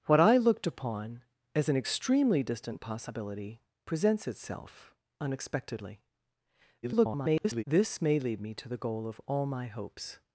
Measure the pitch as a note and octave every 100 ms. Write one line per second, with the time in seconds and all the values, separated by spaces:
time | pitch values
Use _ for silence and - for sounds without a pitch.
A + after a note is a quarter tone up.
0 | - D3+ F3 B3+ A#3 G#3+ E3 - B2 G#2+
1 | G#2+ A#2+ _ _ _ D3+ D3+ C3+ - -
2 | - C4+ C4+ D#3+ B2 A2+ - - A2 A2
3 | - A2+ G2+ G2+ G#2 A#2 _ _ - D#3+
4 | G#3 G#3+ - - - - - - - _
5 | _ _ C3+ C3 - C3 - A#2 G2+ G#2+
6 | _ _ _ _ _ _ _ _ A#3+ A#3
7 | A3+ B2 C3 D#3 G#3+ A2+ A2 D#3+ A3 -
8 | D#3 D3+ B2+ G#2 G#2+ G#2+ A2+ A#2 A#2 A2
9 | A2+ A2 - C#3+ C#3 C3 B2 A2 G#2 -
10 | - - _